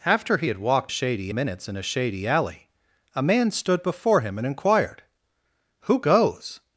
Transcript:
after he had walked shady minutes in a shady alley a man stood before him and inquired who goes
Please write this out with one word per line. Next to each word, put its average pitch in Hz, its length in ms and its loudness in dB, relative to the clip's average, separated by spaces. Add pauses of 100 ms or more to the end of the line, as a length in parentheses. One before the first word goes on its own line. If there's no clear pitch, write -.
after 208 320 2
he 147 120 -2
had 107 120 -2
walked 113 340 0
shady 104 460 -4
minutes 117 340 -4
in 98 80 -8
a 98 60 -6
shady 104 460 -4
alley 123 420 -2 (440)
a 135 80 -4
man 220 300 2
stood 180 300 -2
before 190 380 2
him 104 180 -4
and 117 80 -4
inquired 170 580 0 (800)
who 254 180 2
goes - 600 2 (160)